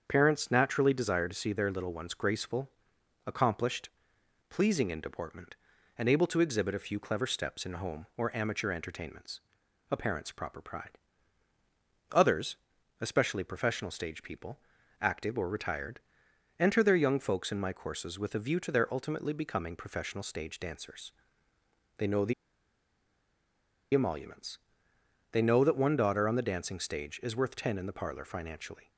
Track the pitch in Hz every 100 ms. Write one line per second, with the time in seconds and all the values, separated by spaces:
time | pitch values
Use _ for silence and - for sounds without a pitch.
0 | - 139 147 151 - 123 131 - 139 131
1 | 107 90 87 95 113 101 101 92 90 82
2 | 85 - 101 107 - 123 135 _ _ _
3 | _ _ - - 123 110 123 - - _
4 | _ _ _ _ _ - 208 175 101 80
5 | 78 - 80 92 85 - _ _ _ -
6 | 117 147 170 160 165 107 95 98 - 104
7 | - 107 123 - 69 - 92 87 95 78
8 | - - 117 117 107 104 104 85 - -
9 | 80 65 - - _ _ _ _ _ -
10 | 117 80 - - 82 - - 85 - _
11 | _ _ _ _ _ _ _ _ _ _
12 | _ - 156 80 - - _ _ _ _
13 | 110 - 123 101 90 - 120 - 104 -
14 | 82 80 - 78 87 131 _ _ _ _
15 | 101 - 107 117 90 104 - 73 71 -
16 | _ _ _ _ _ _ 180 214 208 180
17 | 139 139 - 95 - 101 95 92 - 78
18 | 92 90 101 110 113 175 - 131 113 131
19 | - 151 147 151 156 95 82 92 - 87
20 | - 101 - - 78 - 87 78 - -
21 | - _ _ _ _ _ _ _ _ -
22 | 104 101 101 123 _ _ _ _ _ _
23 | _ _ _ _ _ _ _ _ _ 139
24 | 110 76 71 - - - _ _ _ _
25 | _ _ _ 117 113 120 139 127 135 147
26 | 104 101 107 120 117 90 - 92 - 78
27 | 73 - 123 113 131 - 135 98 95 -
28 | 82 69 71 92 82 78 - - -